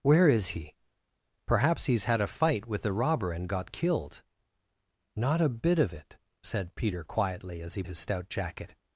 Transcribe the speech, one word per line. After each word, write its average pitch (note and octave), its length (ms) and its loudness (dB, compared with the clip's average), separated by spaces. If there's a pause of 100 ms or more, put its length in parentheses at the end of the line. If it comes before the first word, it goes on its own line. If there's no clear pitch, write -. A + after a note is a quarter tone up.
"Where D#3+ 260 6
is A2+ 220 4
he? - 260 -8 (680)
Perhaps B2 400 2
he's A#2+ 200 2
had A2+ 160 2
a G2+ 60 2
fight C3 380 -2
with A2 160 -4
the G#2 100 0
robber A2 400 0
and F2 160 -4
got F#2 240 -4
killed." B2 520 -4 (920)
"Not C#3 260 0
a D#3 80 4
bit D#3+ 280 0
of G#2 160 2
it," - 240 -14 (240)
said F#2+ 320 -4
Peter F2+ 300 -2
quietly F2+ 580 -4
as E2 140 -6
he G2 100 -2
his F2+ 140 -6
stout F2+ 300 -4
jacket. - 480 -6 (180)